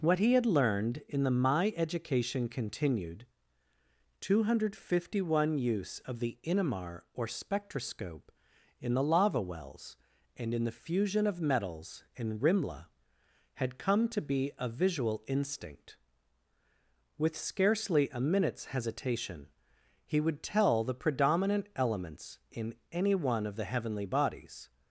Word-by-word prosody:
What 175 +3 +5
he 225 +6 +5
had 250 -1 +5
learned 120 - +2
in 140 -2 -1
the 135 - +3
My 135 +11 +3
Education 140 -7 0
Continued 115 - -2 0.9
two 210 +3 +3
hundred 215 -2 +1
fifty 180 0 -1
one 155 -1 +3
use 115 -6 -2
of 125 -2 -6
the 120 0 -4
inamar 120 - -1
or 120 -2 -3
spectroscope 135 - -5 0.5
in 120 0 -1
the 135 - +3
lava 170 +6 +4
wells 85 - -9 0.4
and 120 -1 -3
in 115 - 0
the 115 - -1
fusion 195 - 0
of 190 -4 -1
metals 100 - -2
in 110 -3 -4
Rimla 120 - +1 0.7
had 130 -1 -3
come 205 - +3
to 225 -2 -2
be 140 -1 -1
a 125 - -2
visual 120 - 0
instinct. 135 - -4 1.2
With 160 0 +1
scarcely 190 -5 +2
a 125 - -7
minute's 170 +7 +1
hesitation 115 - -4 0.5
he 150 - +1
would 155 -1 -1
tell 205 - +3
the 130 +2 -3
predominant 165 +9 +2
elements 100 - -3
in 115 0 -6 0.2
any 190 +4 +2
one 125 - +1
of 105 -1 -5
the 110 -1 -3
heavenly 110 -3 -3
bodies. - - -2
135 Hz, 135 wpm, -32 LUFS, 115-175 Hz, 1.2 s, What